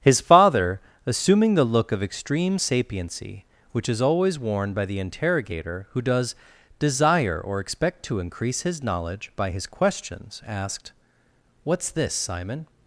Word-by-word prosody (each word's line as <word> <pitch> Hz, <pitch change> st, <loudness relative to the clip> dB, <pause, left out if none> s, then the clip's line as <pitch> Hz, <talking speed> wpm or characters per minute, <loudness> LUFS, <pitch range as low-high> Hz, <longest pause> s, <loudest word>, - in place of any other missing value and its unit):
His 135 Hz, -4 st, +7 dB
father, 170 Hz, -, +7 dB, 0.2 s
assuming 205 Hz, -, +4 dB
the 155 Hz, -7 st, +5 dB
look 115 Hz, -2 st, +1 dB
of 110 Hz, -3 st, -2 dB
extreme 155 Hz, -, -2 dB
sapiency, 110 Hz, -, -3 dB, 0.3 s
which 120 Hz, +1 st, -3 dB
is 120 Hz, +1 st, -1 dB
always 170 Hz, +4 st, +2 dB
worn 100 Hz, -3 st, -3 dB
by 100 Hz, -2 st, -2 dB
the 100 Hz, +1 st, -6 dB
interrogator 95 Hz, -, -3 dB
who 125 Hz, -, -4 dB
does 125 Hz, -1 st, 0 dB, 0.4 s
desire 150 Hz, +1 st, +3 dB
or 100 Hz, 0 st, -5 dB
expect 160 Hz, -, -3 dB
to 115 Hz, -9 st, -4 dB
increase 115 Hz, +8 st, -4 dB
his 175 Hz, -6 st, -4 dB
knowledge 95 Hz, +2 st, -5 dB
by 100 Hz, -2 st, -2 dB
his 95 Hz, +1 st, -6 dB
questions, 195 Hz, -, -3 dB
asked: 100 Hz, -3 st, -7 dB, 0.7 s
"What's -, -, -1 dB
this, -, -, -2 dB
Simon?" 115 Hz, -, -4 dB
120 Hz, 145 wpm, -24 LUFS, 100-155 Hz, 0.7 s, His